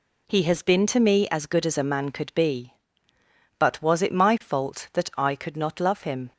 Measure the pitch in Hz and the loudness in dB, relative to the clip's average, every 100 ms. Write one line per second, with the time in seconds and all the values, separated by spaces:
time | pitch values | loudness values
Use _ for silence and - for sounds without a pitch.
0 | _ _ _ 202 160 175 - 180 208 247 | _ _ _ 0 2 0 2 2 2 2
1 | 220 202 202 156 - 170 160 151 139 143 | 4 4 2 -4 -2 -2 0 -2 -2 -4
2 | 139 - - - 165 123 123 _ _ _ | -4 -8 -4 0 0 -2 -10 _ _ _
3 | _ _ _ _ _ _ 143 - 156 165 | _ _ _ _ _ _ 0 2 0 2
4 | 190 185 196 226 - 139 135 - - - | 0 2 2 2 -2 -4 -4 -10 -6 -4
5 | - - 139 139 - 151 156 - 180 208 | -4 -2 -2 -2 -8 -6 -6 -2 -2 -2
6 | 170 131 127 | -6 -8 -8